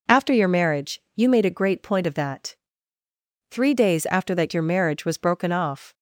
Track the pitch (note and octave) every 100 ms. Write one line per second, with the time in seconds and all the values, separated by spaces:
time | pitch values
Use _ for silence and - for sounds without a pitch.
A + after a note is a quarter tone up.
0 | - B3+ - B3 F#3+ F3 E3+ D3 C#3+ -
1 | _ - B3 A#3+ G3 - G3 F3+ - G3
2 | F3+ C#3+ C#3 C3+ - - _ _ _ _
3 | _ _ _ _ _ - C4+ B3+ G#3 D#3+
4 | - F#3 - F3+ D#3 E3+ D#3+ F3+ E3+ D3
5 | E3 D#3 F3 F3 F3 F3 D#3 C#3 - _